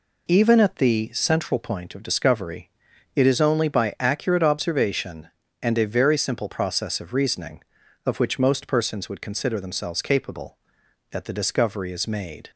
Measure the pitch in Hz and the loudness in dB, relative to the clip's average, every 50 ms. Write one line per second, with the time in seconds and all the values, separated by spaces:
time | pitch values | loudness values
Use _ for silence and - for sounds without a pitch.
0 | _ _ _ _ _ - 170 196 214 220 233 226 214 190 - - 139 123 113 110 | _ _ _ _ _ 2 4 4 6 6 6 6 6 4 2 2 2 4 4 2
1 | 110 110 - - - - 160 165 - - 143 113 - - 107 90 90 90 - - | -2 -4 -4 -4 0 2 2 0 2 -2 -2 -2 -2 -4 -4 -4 -4 -10 -14 -12
2 | - - - - - 135 123 113 92 85 82 87 85 _ _ _ _ _ _ _ | -8 -6 -6 2 2 2 2 2 -2 -8 -8 -10 -12 _ _ _ _ _ _ _
3 | _ _ _ 143 127 131 127 - 156 151 156 156 160 151 - 131 113 107 - _ | _ _ _ 4 4 4 4 4 4 4 4 2 0 2 2 2 0 0 -2 _
4 | 127 123 143 - - 185 180 175 165 151 147 147 - 175 160 143 117 101 92 - | -2 -2 -2 0 -2 -2 0 2 4 2 2 2 -2 -2 2 2 0 0 0 -4
5 | - 95 82 80 80 - _ _ _ _ _ _ - 120 113 113 110 104 107 120 | -8 -8 -12 -12 -14 -18 _ _ _ _ _ _ -2 0 2 2 0 2 2 2
6 | 131 147 156 147 - - 117 - 107 98 - - 104 95 - - 107 90 - - | 4 4 2 0 0 -4 -4 -6 -6 -8 -4 -2 -2 -2 -2 -4 -6 -6 -8 -8
7 | 87 90 117 135 139 123 - 90 82 78 78 - _ _ _ _ _ _ _ _ | -8 -4 -2 0 0 0 -2 -6 -8 -12 -12 -16 _ _ _ _ _ _ _ _
8 | _ 131 117 - 135 - - - 127 131 143 - - - - 120 110 - - 101 | _ -4 0 0 0 0 2 2 2 2 2 0 -2 -2 -2 0 0 -2 -6 -8
9 | 95 - 101 - - 101 101 - - 127 113 104 92 92 87 - 104 90 85 - | -8 -8 -10 -8 -8 -8 -8 -4 -4 -2 -4 -4 -6 -6 -8 -6 -6 -6 -6 -6
10 | - - 139 135 - - 87 - 71 - _ _ _ _ _ _ _ _ _ _ | -2 0 0 0 0 -4 -10 -10 -10 -12 _ _ _ _ _ _ _ _ _ _
11 | _ _ - 95 - - 95 101 95 - - - 120 107 - 107 95 90 90 87 | _ _ -8 -6 -6 -4 -6 -4 -4 -2 0 0 0 0 0 -6 -6 -6 -6 -6
12 | - 113 107 104 95 85 78 - 90 - _ | -4 -4 -4 -4 -6 -8 -10 -12 -16 -20 _